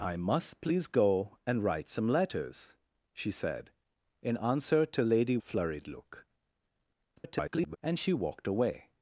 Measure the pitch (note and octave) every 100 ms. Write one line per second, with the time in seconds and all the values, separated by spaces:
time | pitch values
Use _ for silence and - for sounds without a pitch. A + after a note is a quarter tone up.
0 | F#2 F2 F2+ C#3+ - - - F3+ - B2+
1 | G2+ F#2+ G2+ - - B2 G2+ D#2+ - -
2 | A2 D3 F#3+ F#2 C2 - - _ _ _
3 | _ - G#2+ - F2 B1+ - _ _ _
4 | _ _ B2 A2+ A2+ C#3 - D#3 D#3 -
5 | A2+ A2+ A#2+ B2 - G#2 E2+ D2+ - C#2
6 | _ - - _ _ _ _ _ _ _
7 | _ _ - - - - F3 - - E3+
8 | - D#3+ E2 - - G2+ A#2+ - - _